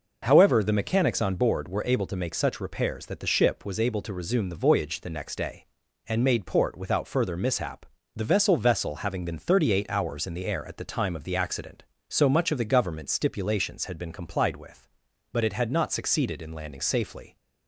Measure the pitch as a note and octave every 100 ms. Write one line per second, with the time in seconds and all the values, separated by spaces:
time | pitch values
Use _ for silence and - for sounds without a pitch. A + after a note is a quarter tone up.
0 | _ _ - D3+ F#3+ A#2+ G2 G#2 - F#3+
1 | D3 - G2+ F#2 B2 E2 D2+ G2 B2 B2
2 | F#2+ F#2 F2 - C#3 - F#2+ - A2+ C2+
3 | - F#2+ - - D3+ - G#2 F#2+ A#2+ G#2+
4 | G2+ F#2 F2 A#2+ F#2+ E2+ C3 A#2+ D2+ -
5 | F2+ D#2 - - D#2+ - _ _ _ _
6 | - A2+ C3 A#2+ - F3 D#2+ - F#2+ G2
7 | - C#3 G2+ F2 A#2+ - D2 C2+ - _
8 | _ - A2 G3 - D3+ A2 A2 F2+ D2+
9 | G2+ F#2 E2+ E2 - F#3+ C#3 G2 G#2 G2+
10 | E2 D2 - E2+ F#2+ F2 C#2+ - - -
11 | G2 E2 D#2 F2+ F2+ - - - - _
12 | _ - C#3 D3 F3 C3+ A2 B2+ F#2+ D#2
13 | D2+ - C#3 - F#2+ G#2+ - - - E2+
14 | E2+ - E2+ - G#2+ D2 D2+ - _ _
15 | _ _ _ A#2+ A2 G2 A#2 D3+ D3+ -
16 | - - A#2 D2+ D#2+ D#2+ D#2 C#2 - B2+
17 | G#2+ - - _ _ _